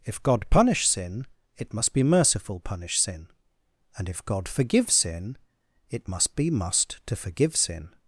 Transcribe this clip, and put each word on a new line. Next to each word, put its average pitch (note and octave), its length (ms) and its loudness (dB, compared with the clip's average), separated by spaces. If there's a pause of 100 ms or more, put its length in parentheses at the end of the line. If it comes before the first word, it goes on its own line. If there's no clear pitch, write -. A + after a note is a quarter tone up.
If - 200 -10
God B2 260 2
punish A3+ 380 6
sin, F#2+ 400 -2 (300)
it - 160 -10
must - 200 -2
be C3+ 100 4
merciful C#3 560 2
punish F2 400 -6
sin; E2 280 -4 (720)
and F2+ 120 -4
if - 160 -10
God F#2+ 220 -4
forgive G#3+ 420 0
sin, F2+ 480 0 (520)
it A2+ 200 -8
must - 280 -4
be D#3 160 0
must - 560 -2
to G#2+ 100 -4
forgive D3 400 -2
sin. D#2+ 320 -4 (200)